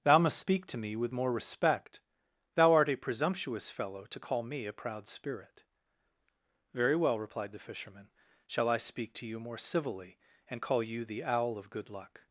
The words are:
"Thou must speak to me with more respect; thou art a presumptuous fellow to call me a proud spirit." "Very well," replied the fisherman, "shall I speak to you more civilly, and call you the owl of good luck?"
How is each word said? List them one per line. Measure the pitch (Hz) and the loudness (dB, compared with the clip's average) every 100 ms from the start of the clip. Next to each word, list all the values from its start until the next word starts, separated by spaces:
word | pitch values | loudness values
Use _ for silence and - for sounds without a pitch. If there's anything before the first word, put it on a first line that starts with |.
"Thou | 147 156 | 8 6
must | 170 - | 6 2
speak | - 190 185 | 2 0 0
to | 123 | -8
me | 107 | -6
with | 110 120 | -2 -2
more | 123 127 | 0 0
respect; | 117 - - 165 117 - - _ _ _ _ _ | 0 -4 0 2 2 -4 -20 _ _ _ _ _
thou | - 165 | 6 8
art | 160 147 | 8 6
a | 135 | 0
presumptuous | - 113 156 185 - 110 - | -4 0 0 0 -4 -4 -4
fellow | - 101 98 95 | -4 -6 -8 -10
to | 131 | -12
call | - 123 | -4 -4
me | 117 143 104 | -4 -6 -6
a | |
proud | - 120 107 101 | -6 -8 -8 -10
spirit." | - 143 117 80 - _ _ _ _ _ _ _ _ _ _ _ | -8 -6 -8 -12 -20 _ _ _ _ _ _ _ _ _ _ _
"Very | 127 123 | 0 2
well," | 160 156 113 | 4 4 2
replied | 107 117 104 | -2 -6 -6
the | 101 | -8
fisherman, | - 101 - 98 104 _ _ _ _ | -12 -12 -12 -16 -20 _ _ _ _
"shall | - 117 | 0 2
I | 117 | 2
speak | - - 113 | 0 -4 -8
to | - 117 | -8 -10
you | 113 | -8
more | 117 113 | -8 -2
civilly, | - 175 143 95 90 - _ _ _ | 0 0 -2 -6 -10 -18 _ _ _
and | 120 | -10
call | - 127 | 0 0
you | 113 113 | 0 -4
the | 117 107 | -6 -6
owl | - 120 120 107 | 0 0 0 -4
of | 98 | -8
good | 110 101 | -10 -8
luck?" | 101 92 - _ | -14 -14 -20 _